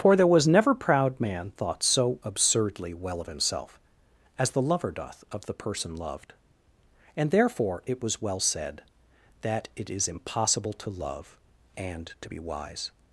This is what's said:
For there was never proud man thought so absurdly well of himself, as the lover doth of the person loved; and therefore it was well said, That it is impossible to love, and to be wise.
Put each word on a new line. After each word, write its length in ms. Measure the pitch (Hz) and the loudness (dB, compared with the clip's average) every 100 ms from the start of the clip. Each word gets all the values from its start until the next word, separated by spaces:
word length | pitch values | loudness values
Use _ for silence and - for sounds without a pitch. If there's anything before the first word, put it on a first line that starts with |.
For 140 | 196 | 8
there 200 | 196 175 | 8 8
was 120 | 170 151 | 6 8
never 260 | 175 269 | 6 6
proud 460 | 262 - 139 135 131 | 0 4 4 4 0
man 320 | 110 90 92 | -4 -4 -8
thought 320 | - 95 - | -6 -4 -2
so 360 | - 139 123 123 | 0 2 2 -2
absurdly 680 | 110 95 - 117 107 - 87 | -8 0 2 4 0 -2 -10
well 300 | 85 92 87 | -8 -8 -6
of 60 | 82 | -8
himself, 520 | 73 - 82 - - _ _ _ _ _ - | -4 -2 -4 -8 -18 _ _ _ _ _ -2
as 100 | 131 | 0
the 120 | 139 | 2
lover 280 | 135 175 104 | 0 0 -2
doth 340 | 82 67 - - | -6 -12 -16 -14
of 140 | 104 | -12
the 80 | - | -10
person 420 | 101 110 101 - | -8 -6 -6 -8
loved; 380 | 82 80 69 - - _ _ _ _ _ _ _ | -8 -8 -10 -14 -20 _ _ _ _ _ _ _
and 140 | - 151 | -4 2
therefore 540 | 190 240 - 104 87 | 4 4 2 -2 -2
it 160 | - 127 | -6 -4
was 180 | 113 - | -4 -4
well 200 | 107 95 | -4 0
said, 420 | - 82 73 73 - _ _ _ _ _ | -2 -2 -8 -10 -20 _ _ _ _ _
That 280 | 113 110 - | -2 -2 -4
it 160 | - 101 | -12 -8
is 160 | 98 - | -4 -4
impossible 680 | 85 - 117 110 - 107 | -6 -6 -2 0 0 -2
to 160 | 104 - | -8 -10
love, 480 | 92 71 71 - - _ _ _ - | -6 -8 -8 -12 -20 _ _ _ -12
and 340 | 95 85 82 - | -10 -10 -12 -14
to 100 | - | -12
be 100 | 87 | -10
wise. 540 | 82 73 73 87 - _ _ | -8 -8 -8 -10 -12 _ _